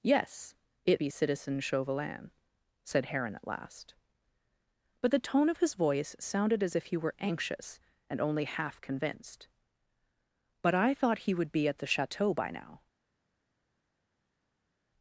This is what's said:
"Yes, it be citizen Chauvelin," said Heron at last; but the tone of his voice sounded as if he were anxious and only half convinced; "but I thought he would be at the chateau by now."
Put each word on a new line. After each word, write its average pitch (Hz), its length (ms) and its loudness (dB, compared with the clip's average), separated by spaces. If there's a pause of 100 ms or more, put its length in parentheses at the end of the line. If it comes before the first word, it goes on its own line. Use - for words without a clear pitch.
"Yes, - 540 0 (280)
it 180 160 4
be 147 100 -2
citizen 139 540 -2
Chauvelin," 135 720 -4 (500)
said - 240 0
Heron 120 300 -4
at - 100 -14
last; - 480 -12 (1040)
but 247 120 4
the 269 100 4
tone 294 260 4
of 339 100 0
his 330 160 2
voice 147 440 0
sounded 208 460 2
as 175 100 -2
if 170 120 0
he 175 100 -2
were 160 240 -2
anxious - 580 -4 (320)
and 139 100 -4
only 151 260 0
half - 340 -6
convinced; - 680 -6 (1120)
"but 175 140 4
I 208 180 4
thought 233 380 0
he 185 60 2
would 165 160 0
be 147 160 2
at 143 100 -2
the 143 80 -6
chateau 185 480 0
by - 160 -2
now." - 320 -14 (2250)